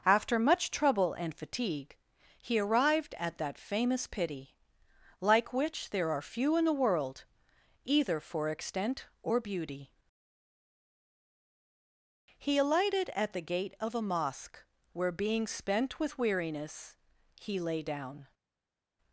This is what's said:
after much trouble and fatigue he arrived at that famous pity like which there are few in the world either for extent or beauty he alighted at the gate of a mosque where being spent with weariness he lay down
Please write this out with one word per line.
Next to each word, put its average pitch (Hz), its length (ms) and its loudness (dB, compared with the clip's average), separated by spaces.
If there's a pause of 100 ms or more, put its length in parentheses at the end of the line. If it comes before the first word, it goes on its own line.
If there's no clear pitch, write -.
after 214 340 6
much 277 320 4
trouble 202 420 2
and 165 200 -4
fatigue 160 600 -6 (460)
he 233 160 -2
arrived 254 640 2
at 170 180 -4
that 147 220 -4
famous 247 480 0
pity 151 480 -4 (640)
like 220 340 4
which 285 380 -2
there 175 180 0
are 147 140 -2
few 285 340 0
in 330 80 4
the 320 80 4
world 180 520 0 (600)
either 262 340 2
for 156 300 -2
extent 196 580 -4 (140)
or 226 180 2
beauty 165 520 -6 (2500)
he 285 180 0
alighted 370 580 2
at 208 180 -2
the 180 80 -4
gate 175 380 -4
of 220 140 -4
a 233 80 -2
mosque 170 560 -2 (360)
where 180 180 0
being 214 340 0
spent 214 540 -2
with 311 180 -2
weariness 165 800 -2 (380)
he 196 240 -4
lay 165 220 -2
down 143 460 -8 (840)